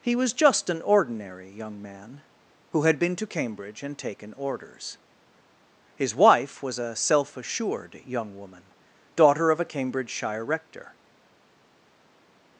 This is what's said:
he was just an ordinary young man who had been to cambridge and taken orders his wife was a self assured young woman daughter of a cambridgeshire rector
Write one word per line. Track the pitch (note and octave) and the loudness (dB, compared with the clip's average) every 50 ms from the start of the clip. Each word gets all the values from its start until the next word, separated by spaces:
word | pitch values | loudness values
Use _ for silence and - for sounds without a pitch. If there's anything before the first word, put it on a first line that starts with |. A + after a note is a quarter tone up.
he | _ A#3+ A#3+ | _ 0 0
was | A#3+ B3+ A#3+ B3 | 2 0 -2 2
just | - D#4 C#4+ - - - - | 6 6 6 6 4 -2 -4
an | E3+ E3 | -4 -4
ordinary | - - G#3 G#3 E3 A#2+ A#2 G#2+ G#2 F#2+ F#2 F#2 F#2 F#2+ | 2 4 4 4 4 2 -4 -8 -8 -10 -12 -14 -16 -16
young | G2 G#2+ A2 G#2+ G#2 G2+ | -10 -10 -10 -10 -10 -12
man | G2+ G2+ G2 G2 G2 A2+ C3+ C#3+ - _ _ _ _ _ _ _ _ _ | -12 -14 -14 -16 -16 -18 -18 -20 -20 _ _ _ _ _ _ _ _ _
who | - D#3 D3 | -2 2 4
had | D#3+ D#3 | 4 4
been | C3+ F3 F3 F3+ | 4 0 -2 -2
to | E3+ A3 | -4 -6
cambridge | - - E3 C3+ A#2 G#2+ G2 G2 G2+ G#2+ - C#3+ | -6 -4 -6 -6 -6 -6 -10 -12 -14 -12 -12 -10
and | C#3+ D3 | -10 -10
taken | - - A#2+ G2+ - G#2 G#2+ - | -8 -8 -8 -8 -8 -14 -16 -12
orders | C3 C#3 C#3 B2+ G#2+ D#2+ - - - - - - _ _ _ _ _ _ _ _ _ _ _ _ _ _ _ _ _ _ _ _ | -8 -6 -6 -6 -8 -10 -18 -18 -16 -16 -16 -16 _ _ _ _ _ _ _ _ _ _ _ _ _ _ _ _ _ _ _ _
his | _ C#3 A#2+ G#2 | _ -4 -4 2
wife | B2+ F#3+ A3+ E3 A#2+ C3 C#3 - - - | 6 6 8 8 6 2 -6 -10 -8 -8
was | C3 A#2 A#2+ | -6 -4 -4
a | A#2+ A#2 A2+ | -6 -6 -6
self | - - - D#3 D3 C#3 - - | -6 0 2 2 2 2 0 -10
assured | C3 A#2+ - - - A3+ G3+ C3+ G2+ F#2 F2 - D#2 - | -12 -10 -8 -6 -4 -4 -4 -4 -4 -8 -12 -18 -18 -12
young | B2+ B2 A#2+ A2 G#2 G2 | -6 -6 -6 -6 -6 -12
woman | G2 G2+ F#2 F#2 F2 - _ _ _ _ _ _ _ _ _ _ | -14 -16 -16 -18 -20 -20 _ _ _ _ _ _ _ _ _ _
daughter | - D#3+ D3 C#3+ D3 E3 D#3+ | 6 8 8 8 6 4 4
of | D#3 D3+ | 6 4
a | E3+ | 4
cambridgeshire | - - C#3+ C3 C3 B2 C3+ B2+ A#2 - - C3+ A2 G#2+ A2 A2+ | 0 -2 -4 -4 -2 -4 -4 -6 -6 -6 -6 -4 -4 -4 -4 -2
rector | B2 D#3 D#3+ _ _ - - - - - _ _ _ _ _ _ _ _ _ _ _ _ _ _ _ _ _ _ _ _ _ _ _ _ _ _ _ _ _ _ _ _ | -2 -4 -4 _ _ -18 -18 -18 -18 -20 _ _ _ _ _ _ _ _ _ _ _ _ _ _ _ _ _ _ _ _ _ _ _ _ _ _ _ _ _ _ _ _